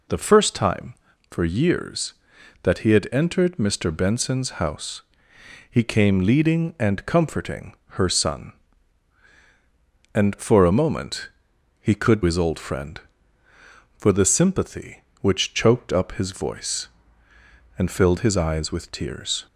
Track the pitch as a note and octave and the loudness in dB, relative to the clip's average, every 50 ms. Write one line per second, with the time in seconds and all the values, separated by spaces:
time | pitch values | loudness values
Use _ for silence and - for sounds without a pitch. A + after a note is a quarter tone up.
0 | _ _ F3 E3+ - - G#3 G#3+ G3 - - - A2+ F#2 - - - - - _ | _ _ -6 -6 2 4 4 4 4 2 -2 -2 -2 -2 -2 -2 -10 -16 -20 _
1 | _ _ _ _ _ _ - - F2 E2+ E2+ A2+ D#3+ F3 C#3+ - - - - - | _ _ _ _ _ _ -4 -2 -2 0 0 0 0 0 0 -2 -4 -10 -8 -10
2 | - - - _ _ _ _ - - - _ _ - F#2 F2 - - A2 G#2+ G#2 | -10 -10 -12 _ _ _ _ -20 -20 -20 _ _ 0 0 0 2 4 4 4 4
3 | - - - C3 E3 E3+ - F#3+ F3+ F3 - - G#2+ G2+ - - - F2+ D#2+ D#2+ | 4 2 -2 0 0 0 2 2 0 0 0 0 -2 -2 -2 -2 -4 -4 -2 0
4 | F#2 F#2+ A2+ B2+ - - C3 C3 C3 - - - F#2 D2+ D2+ - - - - - | 0 0 0 -2 -2 -4 -4 -4 -4 -6 -6 -4 -4 -4 -4 -8 -12 -12 -12 -14
5 | _ _ _ _ _ _ _ - - - - - - _ - A#2+ A2+ - - A2 | _ _ _ _ _ _ _ -20 -20 -20 -20 -20 -20 _ 0 0 0 2 2 2
6 | G#2 G2+ G2 F#2+ F#2 G2+ B2 D3+ D#3 D#3+ E3 E3 E3 E3 - - A2 G2+ G2+ F2+ | 4 4 4 2 2 2 2 4 2 2 0 0 -2 -4 -4 -2 -2 -2 -2 -4
7 | - - - E3+ E3 - - - - - D#2 - - F2+ - _ _ _ - - | -4 0 0 0 0 0 -4 -8 -8 -8 -10 -10 -12 -16 -20 _ _ _ -2 -2
8 | F#2+ F2+ - - - E2 D2 B1 - - _ _ _ _ _ _ _ _ _ _ | 0 0 0 -2 -2 -2 -6 -6 -14 -18 _ _ _ _ _ _ _ _ _ _
9 | _ _ _ _ _ _ _ _ _ _ _ _ _ _ _ _ _ _ _ _ | _ _ _ _ _ _ _ _ _ _ _ _ _ _ _ _ _ _ _ _
10 | _ _ _ A2 G#2 G2+ F#2+ - - - A#2 G2+ F#2 F2 F#2 B2+ D#3 D3+ D#2+ B1 | _ _ _ 2 2 2 0 -2 0 4 6 6 6 6 4 2 0 0 -2 -6
11 | C2+ - - - - - _ _ _ _ _ _ _ _ _ _ _ - G2+ - | -8 -10 -12 -12 -12 -14 _ _ _ _ _ _ _ _ _ _ _ -2 0 2
12 | - A#2+ A2+ G#2 F2 E2+ E2 F#2 E2+ E2 D2+ - - - - C2+ C#2+ D2 E2 - | 4 2 2 4 2 0 0 0 -2 -2 -4 -6 -8 -8 -8 -8 -8 -12 -14 -18
13 | _ _ _ _ _ _ _ _ _ _ _ _ - - - - _ _ _ _ | _ _ _ _ _ _ _ _ _ _ _ _ -20 -20 -20 -20 _ _ _ _
14 | - G#2+ F#2+ G2 F#2+ - - - E3 F#3+ F#3 - F2+ - - F2 - - - - | 2 2 4 4 2 2 4 2 2 2 2 -2 -6 -6 -8 -14 -14 -16 -20 -20
15 | _ _ _ _ - G2 F#2 - - - _ - - A2+ A#2 - - - - F#2 | _ _ _ _ 0 0 0 0 -2 -4 _ 2 2 4 2 2 -2 -2 -2 -2
16 | F#2 - - - G2 F#2 F#2 - - C2 - - - - - - - - _ _ | -2 -2 -6 -6 -6 -6 -6 -8 -8 -8 -8 -8 -8 -8 -8 -8 -10 -14 _ _
17 | _ _ _ _ _ _ _ - _ - - _ _ _ _ - F#2+ E2+ - - | _ _ _ _ _ _ _ -20 _ -20 -20 _ _ _ _ -4 -4 -4 2 2
18 | G2 F2+ F2+ F2 - A2+ - F#2 E2 D#2+ D#2 D#2 D#2 - - E2+ - - - - | 2 4 4 2 0 0 0 0 -2 -2 -2 -4 -4 -6 -8 -8 -8 -10 -10 -10
19 | F2+ - - - - - - - - _ _ | -8 -10 -10 -12 -8 -8 -8 -8 -8 _ _